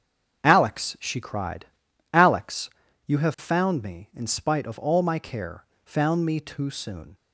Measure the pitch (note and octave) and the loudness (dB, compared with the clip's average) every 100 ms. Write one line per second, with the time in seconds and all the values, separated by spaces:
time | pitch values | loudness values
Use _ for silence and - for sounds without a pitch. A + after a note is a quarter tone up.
0 | _ _ _ _ C#3+ F#3 A#2+ - - - | _ _ _ _ 6 6 6 -2 -10 -8
1 | - B2+ - G#2 F2+ E2+ - _ _ _ | -8 -8 -8 -6 -6 -8 -16 _ _ _
2 | _ E3 F3+ G2+ - - - _ _ _ | _ 6 6 6 -4 -12 -12 _ _ _
3 | - C#3+ D#3+ - - E3+ F#3+ D#3+ G2+ E2+ | -2 0 0 -2 -2 0 2 0 -4 -12
4 | G2 - A2+ - - D3+ A#2 A2 D3 E3+ | -16 -10 -6 -4 -2 -2 -4 -6 0 2
5 | F3+ D#3+ - A#2 F2 E2+ _ _ _ D#3 | 2 -2 -6 -8 -8 -10 _ _ _ 0
6 | D3+ E3+ E3 D#3 D3+ - C#3 - - F2+ | 0 0 0 -4 -6 -8 -8 -8 -10 -12
7 | C2 - _ | -14 -20 _